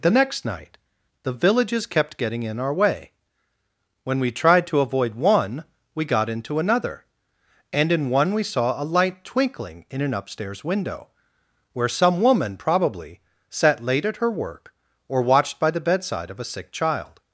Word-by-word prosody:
The 170 - +4
next 270 +2 +3
night - - -8 0.4
the 130 - -3
villages 220 - +2
kept 155 -3 0
getting 115 -1 -3
in 110 0 -6
our 135 +2 -1
way. 200 +5 +1 0.9
When 130 0 -2
we 125 -2 0
tried 170 +8 +5
to 155 -4 +1
avoid 130 -4 0
one, 155 - +2 0.3
we 155 -1 -3
got 110 -7 +1
into 115 +6 -5
another, 215 +10 0 0.7
and 150 +3 +2
in 155 -6 +1
one 140 +9 +3
we 215 - 0
saw 130 - -1
a 145 - -4
light 185 +2 +1
twinkling 245 - -3
in 135 - -5
an 140 -3 -1
upstairs 100 0 -8
window, 185 +4 -4 0.6
where 120 0 0
some 180 +8 +3
woman, 185 - +3
probably, - - -1 0.3
sat 150 -6 +3
late 130 - 0
at 215 - -2
her 235 -1 0
work 85 - -8 0.4
or 130 -1 +1
watched 140 +3 +3
by 155 - +3
the 170 0 -4
bedside 185 +3 -1
of - - -13
a - - -7
sick - - -10
child. - - -3
150 Hz, 175 wpm, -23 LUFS, 125-185 Hz, 0.9 s, tried